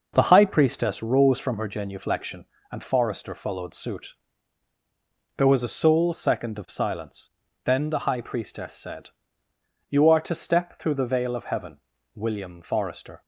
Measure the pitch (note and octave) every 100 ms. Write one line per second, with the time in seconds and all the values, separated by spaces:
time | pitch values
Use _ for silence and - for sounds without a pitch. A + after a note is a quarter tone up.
0 | _ - - F#3 G3+ - C3+ - A2+ -
1 | A2+ C3+ C3+ B2+ - G#2+ G#2+ G#2+ G2+ G2
2 | - F#2 - F2 - _ _ A2+ - C3
3 | A#2 G2 - F#2 G#2+ F#2 F2+ - B2 F#2+
4 | - _ _ _ _ _ _ _ _ _
5 | _ _ _ - C3+ C3+ A#2+ - D#3+ D#3+
6 | E3+ D#3+ - A#2 A#2 G#2 F#2+ - A2 F2
7 | D2+ - - _ _ _ - C3 D3+ D3
8 | - B2+ - B2 G#2 - F#2 - F2+ D#2+
9 | - _ _ _ _ _ _ _ _ C#3
10 | D#3 D#3+ - E3 - F3 F3 - E3 C#3
11 | B2 B2+ B2 A#2+ - A2 F2+ D2 _ _
12 | _ - A2+ G#2+ F#2 F2 - A2 F#2+ -
13 | - E2